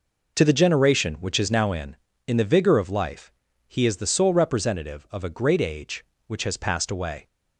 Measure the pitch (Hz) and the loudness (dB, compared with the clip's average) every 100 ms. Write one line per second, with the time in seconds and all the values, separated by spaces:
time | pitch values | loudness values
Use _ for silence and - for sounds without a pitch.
0 | _ _ _ - 151 139 175 151 139 135 | _ _ _ 2 4 6 4 6 4 2
1 | 85 76 92 101 98 113 107 82 71 - | -2 -6 -4 -2 0 0 0 -2 -8 -16
2 | _ _ - 117 104 170 190 131 90 101 | _ _ -2 0 2 2 4 2 2 -4
3 | 80 69 - _ _ _ _ - 120 107 | -4 -8 -20 _ _ _ _ 0 0 0
4 | 104 - 190 175 160 117 117 92 76 73 | -4 0 2 2 2 0 -2 -4 -8 -12
5 | _ 101 90 80 127 175 90 78 71 - | _ -8 -8 -2 0 2 0 -6 -10 -14
6 | _ _ _ 110 104 - - 85 - 92 | _ _ _ -6 -6 -4 -4 -4 -4 -6
7 | 87 76 _ _ _ | -6 -8 _ _ _